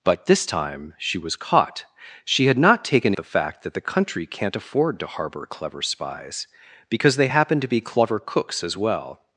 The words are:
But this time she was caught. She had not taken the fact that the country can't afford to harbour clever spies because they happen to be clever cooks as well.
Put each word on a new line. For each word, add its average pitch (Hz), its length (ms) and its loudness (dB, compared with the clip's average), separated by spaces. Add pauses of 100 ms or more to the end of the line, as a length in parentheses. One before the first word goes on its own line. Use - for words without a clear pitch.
But 90 220 2
this 190 200 4
time 73 520 -6
she - 200 -6
was 82 180 -6
caught. - 500 0 (400)
She - 220 2
had 131 100 4
not 185 280 4
taken 117 300 2
the 82 80 -8
fact 80 400 -2
that 82 100 -8
the 92 80 -6
country 190 440 -2
can't - 300 -6
afford 131 440 -2
to 85 80 -8
harbour 76 420 -8
clever 73 320 -10
spies - 680 -8 (420)
because 131 280 4
they 139 100 4
happen 151 340 2
to 131 80 -4
be 120 120 0
clever 113 400 0
cooks - 420 -4
as 85 140 -6
well. 85 460 -4 (140)